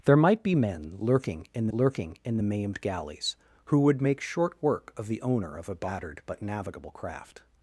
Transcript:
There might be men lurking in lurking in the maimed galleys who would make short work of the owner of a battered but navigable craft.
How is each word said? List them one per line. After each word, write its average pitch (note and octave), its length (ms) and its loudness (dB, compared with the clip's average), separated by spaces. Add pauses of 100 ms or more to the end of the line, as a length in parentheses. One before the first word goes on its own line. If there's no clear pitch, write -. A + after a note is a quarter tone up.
There C#3+ 120 8
might F#3 240 6
be F#3 140 2
men F2+ 440 0
lurking A2 560 0
in A2 160 0
lurking A2+ 540 0
in A2+ 140 -2
the G#2+ 60 0
maimed G#2 380 -2
galleys E2 560 -6 (280)
who D3 160 4
would C#3 220 4
make C#3 180 0
short E3+ 400 -2
work - 360 0
of G#2+ 100 -8
the A2+ 160 -4
owner G2+ 340 -2
of E2+ 100 -12
a G2 80 -6
battered F2+ 520 -8
but F#2 160 -8
navigable F#2+ 480 -8
craft. - 500 -12 (220)